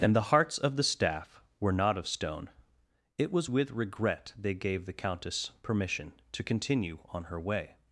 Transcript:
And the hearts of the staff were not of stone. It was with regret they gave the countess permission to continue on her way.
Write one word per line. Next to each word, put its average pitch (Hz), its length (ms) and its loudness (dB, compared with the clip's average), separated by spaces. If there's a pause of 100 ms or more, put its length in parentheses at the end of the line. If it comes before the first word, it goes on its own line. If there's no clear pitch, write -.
And 107 140 6
the 110 180 2
hearts 160 240 4
of 139 200 0
the 143 60 2
staff - 600 0 (160)
were 101 120 2
not 95 240 4
of 90 120 -6
stone. 78 420 -6 (680)
It 143 120 0
was 170 200 0
with 131 220 2
regret 107 680 -2
they 101 160 -2
gave 92 320 -2
the 92 80 -8
countess - 580 -6 (100)
permission 95 520 -2 (180)
to - 100 -8
continue 107 600 0 (100)
on 87 160 -6
her 85 140 -6
way. 90 380 -4 (140)